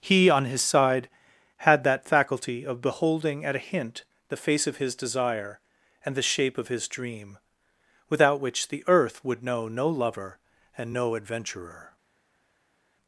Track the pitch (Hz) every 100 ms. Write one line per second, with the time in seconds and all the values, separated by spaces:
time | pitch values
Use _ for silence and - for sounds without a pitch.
0 | - 190 185 143 131 131 - 151 131 131
1 | 123 _ _ _ _ _ - 147 135 131
2 | - 151 139 131 - 120 139 123 131 -
3 | 165 160 156 143 147 135 - 175 117 -
4 | _ _ _ 135 - 147 147 - 135 -
5 | 123 123 123 110 101 104 _ _ _ _
6 | 139 135 - - 131 127 113 120 - -
7 | 123 110 101 101 _ _ _ _ _ _
8 | _ 151 143 143 135 - - 147 - 180
9 | 120 - 131 113 123 120 113 117 147 156
10 | 117 104 95 - _ _ _ - 117 123
11 | 120 113 101 117 107 95 87 85 - _
12 | _ _ _ _ _ _ _ _ _ _